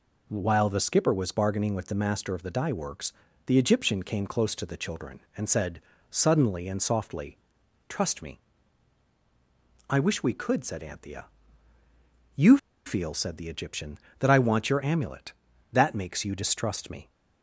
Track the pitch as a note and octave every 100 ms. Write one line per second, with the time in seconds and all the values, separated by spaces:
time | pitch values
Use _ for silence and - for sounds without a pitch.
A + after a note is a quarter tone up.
0 | _ _ _ G#2+ G2+ G#2+ G#2 G2 - F#3
1 | F3 G2 F2+ - G#2 G#2 G#2 F#2+ - G2+
2 | G#2 G2+ - F#2 F2+ G2+ D#3 G2 D2 C#2+
3 | - _ _ _ - C3 A#2+ B3 - G2
4 | F2+ G#2 G2+ - A2 - E2+ F2 - E2
5 | - - _ - G#2 A#2 F2+ E2+ _ _
6 | _ - D#3 D#3+ A#2+ F2+ F2+ F#2+ - A2+
7 | - E2+ C#2+ - _ _ _ _ _ -
8 | F#3+ - D2+ - _ _ _ _ _ _
9 | _ _ _ _ _ _ _ _ - C#3
10 | D#3 - C3+ - - B3 - E2 D#2 D2+
11 | - C#2+ - _ _ _ _ _ _ _
12 | _ _ _ - E3+ C#4 _ _ - G#2
13 | D#2+ - F#2 D#2 E2 D#2+ E2+ - D2 -
14 | - _ C3 C3+ A#2 A2 - C#3 C3+ E3
15 | F#2+ B1+ - _ _ _ _ B2 D3+ G#2+
16 | F2+ - G2+ F#2+ - - A2 - - -
17 | - _ _ _